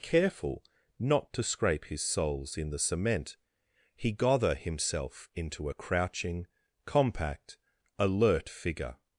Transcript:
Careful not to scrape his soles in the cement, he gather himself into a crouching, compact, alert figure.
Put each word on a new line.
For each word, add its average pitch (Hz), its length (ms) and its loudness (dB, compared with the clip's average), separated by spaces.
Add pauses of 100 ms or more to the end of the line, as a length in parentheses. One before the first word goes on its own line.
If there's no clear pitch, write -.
Careful 165 600 2 (340)
not 139 360 0
to 120 100 -2
scrape - 420 0
his - 180 -6
soles 71 540 -2
in 76 120 -4
the 73 100 -4
cement, 90 580 -2 (580)
he 117 160 0
gather 117 440 4
himself 78 800 -4
into 78 340 -4
a 69 60 -4
crouching, 87 760 -2 (380)
compact, 104 720 0 (400)
alert 101 500 4
figure. 76 500 -6 (200)